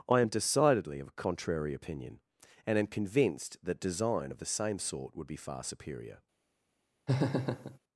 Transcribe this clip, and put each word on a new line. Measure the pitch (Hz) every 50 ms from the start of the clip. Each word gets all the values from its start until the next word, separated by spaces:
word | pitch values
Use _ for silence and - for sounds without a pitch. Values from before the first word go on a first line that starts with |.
| _ -
I | 123 123
am | 120
decidedly | 110 - 110 - - - 139 151 147 135 107 82 80 71 69
of | 69
a | - _ -
contrary | - 95 87 - - - 85 78 76 76 69
opinion, | 65 - - 80 69 62 60 57 - _ _ _ _ - - - _ _
and | 113 110
am | 107 104
convinced | 104 - 107 104 95 104 143 135 98 73 64 - - - _ -
that | 90 85 -
design | - 95 85 87 110 117 113 87 69 67
of | 64 65
the | -
same | - - - 107 107 104 90
sort | - - - 69 67 - _
would | - 78
be | - 78
far | 73 - 76 69 65 64
superior. | - - _ - 80 69 58 58 55 50 - _ _ _ _ _ _ _ _ _ _ _ _ _ _ _ _ _ - 131 135 135 131 139 123 - - 113 - - 135 - - _ _ _